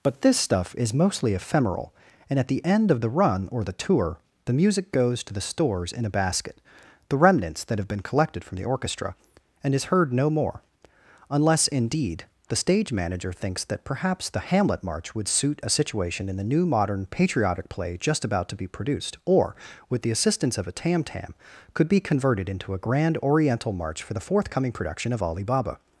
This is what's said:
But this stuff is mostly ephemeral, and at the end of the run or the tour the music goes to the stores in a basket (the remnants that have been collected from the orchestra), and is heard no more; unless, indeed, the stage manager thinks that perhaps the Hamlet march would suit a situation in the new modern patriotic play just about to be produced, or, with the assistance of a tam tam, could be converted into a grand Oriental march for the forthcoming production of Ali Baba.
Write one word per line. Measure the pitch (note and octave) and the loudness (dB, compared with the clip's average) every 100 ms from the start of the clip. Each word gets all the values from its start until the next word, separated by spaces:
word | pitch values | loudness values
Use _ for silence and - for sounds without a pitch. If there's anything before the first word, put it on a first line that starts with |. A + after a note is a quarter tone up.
But | C#3 C3 | -2 2
this | C4 B3 | 2 4
stuff | - G2 F2+ - | 2 0 0 -2
is | A#2 | -2
mostly | B2+ F#3+ - A#2+ | 2 2 2 0
ephemeral, | F#2+ - D#3 A2+ F2 - _ - _ _ | 0 0 0 2 -2 -8 _ -20 _ _
and | C3+ | -2
at | B2+ | 0
the | C3+ | -2
end | D#3+ G#3 G#3+ | 2 2 4
of | B2+ | 2
the | A2+ | 2
run | C#3+ F#3 F#2+ F#2+ | 2 2 2 -2
or | B2 | -4
the | F#2+ | -4
tour | - - F#3 E2+ D#2 _ _ | -4 2 2 2 -4 _ _
the | - | -2
music | C3 G3 G3 F#3 | 2 4 2 -2
goes | C3 B2 B2 | 0 2 0
to | - | -6
the | G2+ | -8
stores | - - D3+ F#2 F2 | -8 -2 0 0 -4
in | - | -4
a | A2+ | -2
basket | G2 F#2+ - - - _ - - _ _ | 0 0 -2 -6 -18 _ -20 -20 _ _
(the | C#3 | 6
remnants | F3+ E3+ E2 D2 | 6 6 0 -6
that | - G#2 | -4 -4
have | F#2+ | -2
been | G#2 | -6
collected | - C3+ D#3 F2 | -2 0 0 -2
from | - F#2 | -8 -6
the | |
orchestra), | G#2+ C3 - - - - _ - _ _ | -4 -2 -4 -6 -8 -10 _ -20 _ _
and | C#3+ | -2
is | C3+ - | 0 2
heard | F#3 D#3 | 2 4
no | B2 D3+ | 2 2
more; | D#3 G#2 - _ _ - _ _ - _ | 2 -2 -4 _ _ -20 _ _ -20 _
unless, | C#3+ D#3 D#3+ - | 2 4 4 2
indeed, | C#3 A#2 D#3+ A2+ E2 - _ _ | 2 0 0 -2 -4 -12 _ _
the | |
stage | A2+ - G3 A3 | -2 2 2 2
manager | G#2+ F2 F2+ F#2+ | -2 -2 -4 -6
thinks | F2+ G2+ F#2 | -6 -6 -6
that | - - | -6 -8
perhaps | - - F#3 F#3 - | -6 -2 -2 -2 -4
the | - | -6
Hamlet | - F#3 F3+ F2 | 0 2 2 0
march | F#2 D#2+ - | -4 -6 -8
would | A2 G#2 | -6 -2
suit | - C#3+ D3 | 0 0 -2
a | A2+ | -2
situation | - - A2 F2 - G2 | 0 0 -2 -4 -4 -6
in | F#2+ | -4
the | G2+ | 0
new | D3+ | 0
modern | F3+ A#2 G2+ G2 | 2 2 2 0
patriotic | F#2+ - F#3 C3 G2 F2+ - | -4 0 2 4 2 0 -6
play | - F2 | -8 -6
just | F2 - D#3 | -4 -2 -2
about | A2+ G2+ F2 | 0 -2 -2
to | |
be | G2 | -6
produced, | F#2+ - B2 C3 - - | -8 -6 -4 -4 -6 -8
or, | - F#3 - - - - _ | 2 4 4 -4 -20 -20 _
with | - | -2
the | A#2+ | 0
assistance | A2+ G#3+ G#3 C3+ A2+ | 2 0 2 -2 -2
of | F2+ | -6
a | |
tam | - D#3 F3 | -4 -2 -2
tam, | - F#2 F2 - - - - | -2 -8 -12 -16 -20 -20 -10
could | - D#3+ | 0 4
be | G3+ | 4
converted | - C#3+ C3+ G#2+ F#2+ | 2 2 2 2 -2
into | F#2 - | -6 -6
a | F#2+ | -6
grand | A2+ C3+ D#3+ D#3+ | 0 2 2 0
Oriental | C#3 D3+ D3+ A#2 A2+ | 2 4 4 0 -2
march | F#2 D#2+ D#2+ | -4 -6 -8
for | - | -8
the | G#2+ - | -8 -2
forthcoming | G3+ G3 - C3 | -2 0 -2 -2
production | - E2+ - A#2 | -4 -6 -4 -4
of | A#2+ | -2
Ali | E2+ E2 | -2 -2
Baba. | G2+ C3 G2 - _ _ | -2 -2 -2 -8 _ _